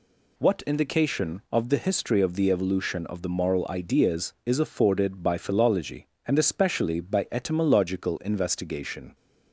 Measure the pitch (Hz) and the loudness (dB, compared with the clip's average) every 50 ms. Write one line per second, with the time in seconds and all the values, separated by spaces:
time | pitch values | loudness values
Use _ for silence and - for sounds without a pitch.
0 | _ _ _ _ _ _ _ _ 120 175 202 - - - 147 147 151 131 - 160 | _ _ _ _ _ _ _ _ 2 2 2 2 -4 -4 0 0 0 0 2 0
1 | 156 139 - - 98 82 82 98 _ _ - 117 117 123 143 120 - 190 185 - | 0 0 0 -4 -2 -4 -4 -8 _ _ 0 0 2 2 0 0 0 -2 -2 -2
2 | - - 120 101 95 90 87 98 98 95 92 90 95 95 95 95 - - - 90 | -2 2 2 4 4 2 2 0 2 2 2 2 2 0 0 0 -2 -2 -4 -6
3 | 82 - - 87 87 90 90 90 90 92 95 92 85 - 90 92 87 85 127 147 | -6 -8 -8 -8 -6 -4 -2 0 2 2 2 0 0 -2 -4 -6 -4 0 2 4
4 | 123 92 82 82 - - _ _ _ 120 127 139 156 - - - 117 101 95 92 | 4 4 2 -2 -6 -8 _ _ _ -2 0 0 -2 -4 0 2 4 4 4 2
5 | 98 98 95 98 85 90 87 87 - - 98 104 117 120 104 90 73 - 67 - | 0 0 -2 -2 -2 -2 -2 0 -2 -2 2 2 4 4 2 0 -2 -6 -12 -12
6 | - _ _ _ _ - 139 151 151 - - - 190 180 - - 107 82 82 85 | -16 _ _ _ _ 0 0 2 0 0 2 0 0 0 2 -2 -2 0 0 -2
7 | 87 95 104 101 - - - 123 - - 156 160 165 151 127 104 95 85 92 90 | -2 0 0 0 0 0 -6 -6 -4 -2 -2 0 2 4 4 4 4 2 -4 -4
8 | - 90 85 - - 101 107 95 92 87 - - - 76 80 71 71 - - 71 | -4 -4 -4 -4 -2 -4 -2 0 0 -2 -2 -6 -6 -8 -6 -8 -6 -8 -10 -12
9 | 65 62 - _ _ _ _ _ _ _ | -14 -16 -20 _ _ _ _ _ _ _